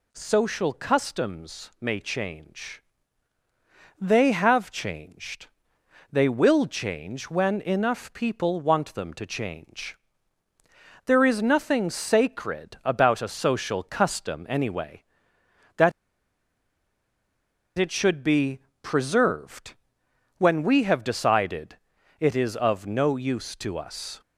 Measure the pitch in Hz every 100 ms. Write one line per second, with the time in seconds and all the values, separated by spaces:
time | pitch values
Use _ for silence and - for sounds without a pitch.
0 | _ - - 214 226 - 175 - - 269
1 | - - 113 85 80 - - _ 120 104
2 | - - 98 78 76 - - - _ _
3 | _ _ _ _ _ _ _ _ - _
4 | 185 220 277 185 208 247 196 - 104 151
5 | 151 - - - - _ _ _ _ -
6 | _ 139 139 120 214 311 220 - 110 80
7 | 82 131 - 170 190 202 - 190 220 240
8 | - - 233 - 175 180 143 156 147 -
9 | 87 - 101 - 104 80 - - - -
10 | _ _ _ _ _ _ _ _ - -
11 | - 254 262 214 226 294 - 269 180 -
12 | - 220 175 - 107 76 80 - 131 120
13 | 127 113 104 - 156 123 - 98 - -
14 | 196 - - 76 87 139 127 90 76 -
15 | _ _ _ _ _ _ _ - 165 -
16 | _ _ _ _ _ _ _ _ _ _
17 | _ _ _ _ _ _ _ - 180 -
18 | 196 156 143 151 139 135 _ _ - 147
19 | 131 214 240 78 67 - - _ _ _
20 | _ _ _ _ 175 160 160 277 202 147
21 | 117 113 120 110 95 85 78 - _ _
22 | _ _ 151 127 123 113 117 98 98 113
23 | 147 131 131 120 - - 110 85 73 -
24 | - - _